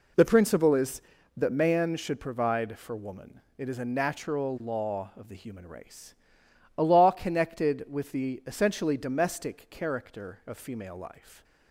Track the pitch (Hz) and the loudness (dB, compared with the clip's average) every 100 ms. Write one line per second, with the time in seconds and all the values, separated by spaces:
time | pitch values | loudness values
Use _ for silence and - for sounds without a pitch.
0 | _ - 165 226 208 175 156 135 131 - | _ 4 6 6 6 4 4 4 0 -6
1 | _ _ _ - - 131 165 170 170 165 | _ _ _ -4 -2 2 2 2 0 -4
2 | - 135 139 120 117 117 113 110 - 110 | -6 -6 -6 -2 0 0 -4 -10 -12 -10
3 | 101 95 - - _ - 131 127 120 127 | -10 -12 -16 -20 _ -10 -8 -6 -4 0
4 | 139 143 - 147 135 127 117 113 107 98 | -2 -2 -4 -2 -2 -4 -4 -4 -4 -4
5 | 95 - 107 92 117 95 87 67 - - | -8 -16 -18 -16 -14 -16 -16 -18 -18 -20
6 | - _ _ _ _ _ _ - 160 175 | -20 _ _ _ _ _ _ -2 6 8
7 | 185 185 190 170 165 - 151 135 - 143 | 8 6 -2 0 0 0 0 0 -4 -8
8 | 139 139 131 127 - - 208 - 160 135 | -6 -4 -4 -6 -12 0 0 2 -2 0
9 | 131 135 170 - 135 - - - 165 127 | -2 0 0 -2 -10 -10 -20 -8 -4 -4
10 | - 113 98 95 - 117 - 120 95 90 | -8 -14 -14 -14 -14 -12 -10 -10 -10 -12
11 | 90 - - - _ _ _ | -14 -16 -20 -20 _ _ _